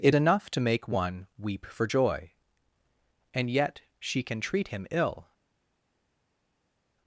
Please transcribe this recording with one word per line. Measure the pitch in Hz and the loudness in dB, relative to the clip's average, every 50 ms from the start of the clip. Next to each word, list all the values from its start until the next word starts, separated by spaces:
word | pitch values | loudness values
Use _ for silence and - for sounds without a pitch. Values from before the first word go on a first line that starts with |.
It | - 139 143 | 6 6 6
enough | 147 151 165 190 208 - - | 6 6 4 4 2 0 -4
to | - 143 | -2 0
make | 123 117 113 120 - - | 2 2 2 0 0 -2
one | 117 95 90 90 90 90 92 _ _ - | -2 0 0 -2 -4 -8 -12 _ _ -8
weep | 101 104 101 - - | -6 -6 -6 -6 -8
for | - - - 113 | -16 -4 -4 -2
joy. | 107 - 135 131 110 80 73 76 - _ _ _ _ _ _ _ _ _ _ _ _ _ _ _ _ _ _ _ _ - | 0 2 2 2 2 0 -2 -8 -14 _ _ _ _ _ _ _ _ _ _ _ _ _ _ _ _ _ _ _ _ -4
And | 127 123 120 | -4 -4 0
yet | 123 135 143 143 _ - _ _ _ _ | 0 0 0 0 _ -12 _ _ _ _
she | - - - 135 120 | -10 -4 -4 -4 -4
can | - 120 110 | -4 -6 -6
treat | 104 - - 196 202 - | -4 -2 -2 -4 -2 -4
him | 117 98 95 - | -6 -8 -8 -4
ill." | - 170 160 - - - - _ _ _ _ _ _ _ _ _ _ _ _ _ _ _ _ _ _ _ _ _ _ _ _ _ _ _ _ _ _ _ _ _ _ _ _ | -2 0 0 0 -2 -6 -18 _ _ _ _ _ _ _ _ _ _ _ _ _ _ _ _ _ _ _ _ _ _ _ _ _ _ _ _ _ _ _ _ _ _ _ _